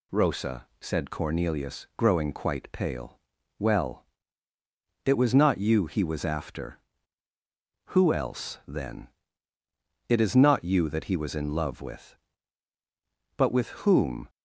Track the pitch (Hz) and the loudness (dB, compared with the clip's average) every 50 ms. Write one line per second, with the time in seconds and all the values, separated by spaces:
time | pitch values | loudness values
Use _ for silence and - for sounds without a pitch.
0 | _ _ - 104 98 85 80 - - 69 64 62 - _ _ _ - - - 87 | _ _ 0 2 2 2 0 -2 -6 -8 -8 -10 -14 _ _ _ -8 -4 -4 -4
1 | 73 - - - 82 78 78 85 87 85 78 73 69 71 - - - _ _ - | -4 -4 -6 -4 -2 -2 0 0 0 0 -2 -4 -6 -8 -10 -14 -18 _ _ 0
2 | 120 110 92 82 78 76 71 - - 87 73 67 - - - - 101 78 65 60 | 2 2 2 2 0 -4 -6 -4 -4 -4 -4 -4 -8 -12 -10 -6 -6 -6 -6 -8
3 | 60 - _ _ _ _ _ _ _ _ _ _ 98 110 107 95 73 64 55 - | -12 -14 _ _ _ _ _ _ _ _ _ _ 0 2 2 2 0 -2 -8 -12
4 | _ _ _ _ _ _ _ _ _ _ _ _ _ _ _ _ _ _ _ _ | _ _ _ _ _ _ _ _ _ _ _ _ _ _ _ _ _ _ _ _
5 | _ 139 139 117 127 117 117 139 151 147 107 - 101 107 113 107 87 78 - 107 | _ 0 2 2 2 4 6 6 6 4 2 0 2 2 4 2 2 0 0 -2
6 | 92 78 80 78 - 80 78 76 - - _ - 64 58 - _ _ _ _ _ | 0 0 -2 -4 -2 -4 -4 -4 -6 -10 _ -10 -10 -10 -12 _ _ _ _ _
7 | _ _ _ _ _ _ _ _ _ _ _ _ _ _ _ _ _ - - 185 | _ _ _ _ _ _ _ _ _ _ _ _ _ _ _ _ _ 0 2 4
8 | 190 160 113 76 67 58 - - - - - - _ - 73 73 69 60 57 - | 4 4 2 0 -2 -6 -8 -10 -12 -12 -14 -16 _ -10 -8 -8 -6 -8 -10 -12
9 | 58 - _ _ _ _ _ _ _ _ _ _ _ _ _ _ _ _ _ _ | -14 -16 _ _ _ _ _ _ _ _ _ _ _ _ _ _ _ _ _ _
10 | _ - 117 110 110 98 92 127 139 147 143 - - 90 95 92 82 76 78 78 | _ -2 2 2 2 4 6 6 6 6 4 2 0 0 2 2 2 0 -2 -6
11 | - - 95 80 76 73 - 76 73 73 73 82 80 71 62 - 71 64 57 - | -2 -2 -2 -2 -2 -4 -4 -4 -4 -2 -2 -2 -2 -2 -4 -8 -12 -12 -12 -14
12 | - - _ _ _ _ _ _ _ _ _ _ _ _ _ _ _ _ _ _ | -18 -20 _ _ _ _ _ _ _ _ _ _ _ _ _ _ _ _ _ _
13 | _ _ _ _ _ _ _ - 131 123 - 127 117 - - - - 208 196 139 | _ _ _ _ _ _ _ 0 0 2 2 0 -2 -2 -8 -2 2 4 4 4
14 | 85 67 62 57 58 - _ _ | 4 0 -4 -8 -10 -14 _ _